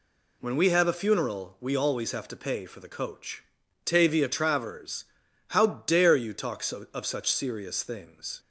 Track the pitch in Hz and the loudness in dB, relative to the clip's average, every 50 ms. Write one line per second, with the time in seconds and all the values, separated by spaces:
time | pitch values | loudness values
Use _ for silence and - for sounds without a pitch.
0 | _ _ _ _ _ _ _ _ 127 120 123 143 185 190 170 175 175 175 165 - | _ _ _ _ _ _ _ _ -6 -2 0 2 4 4 6 6 4 4 2 0
1 | - 208 214 185 147 117 104 98 92 92 104 _ 123 131 139 131 139 147 135 120 | 2 2 4 4 2 0 -2 -4 -6 -10 -12 _ -4 -2 0 2 2 2 2 0
2 | 117 110 - 113 - - 123 - - 139 127 107 95 87 - - 90 87 - - | -2 -2 -4 -6 -6 -8 -12 -8 -4 -4 -4 -4 -6 -10 -14 -16 -16 -14 -6 -6
3 | 131 101 71 - - - - - _ _ _ _ _ _ _ _ _ - 170 175 | -6 -6 -6 -10 -12 -12 -12 -12 _ _ _ _ _ _ _ _ _ 2 4 6
4 | 170 160 151 160 143 123 - - 156 160 151 135 117 107 90 78 76 - - - | 6 6 4 2 2 0 0 -2 0 0 0 0 -2 -6 -10 -10 -12 -12 -12 -12
5 | - _ _ _ _ _ _ _ _ _ - 185 220 214 147 113 - - 165 175 | -12 _ _ _ _ _ _ _ _ _ 4 4 4 4 2 -4 -2 2 4 6
6 | 180 175 160 135 120 110 101 - - 123 107 - - - 123 104 101 - - 113 | 6 6 6 4 2 -4 -6 -6 -6 -8 -6 -6 -6 -6 -6 -8 -10 -8 -10 -8
7 | 110 - - 107 - - - - 143 127 113 107 98 92 - - - - 117 104 | -6 -4 -6 -4 -2 -2 -2 -2 -2 -4 -4 -4 -6 -6 -6 -6 -6 -6 -8 -8
8 | 85 80 82 _ - - - - _ _ | -10 -16 -20 _ -12 -12 -12 -12 _ _